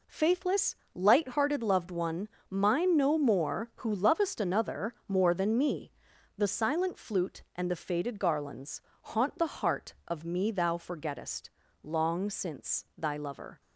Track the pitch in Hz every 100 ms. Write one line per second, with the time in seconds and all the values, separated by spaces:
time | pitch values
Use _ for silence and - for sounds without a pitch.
0 | _ - 311 359 359 392 - - _ -
1 | 190 269 254 294 285 277 226 190 170 170
2 | 165 165 214 _ _ 190 202 262 370 320
3 | 277 311 269 190 147 156 233 - 220 202
4 | 202 330 403 - 185 190 208 131 202 _
5 | - 190 180 175 196 226 294 175 - _
6 | _ _ _ - 202 - 220 320 370 -
7 | - 202 185 - - - 180 180 - 170
8 | 196 208 185 151 143 120 143 - _ _
9 | - 214 262 - 330 - 190 143 - -
10 | - 160 165 175 208 185 175 170 - 170
11 | 147 143 - - - _ _ _ 147 160
12 | 160 175 202 - 180 147 - - - -
13 | 156 147 147 139 - 170 _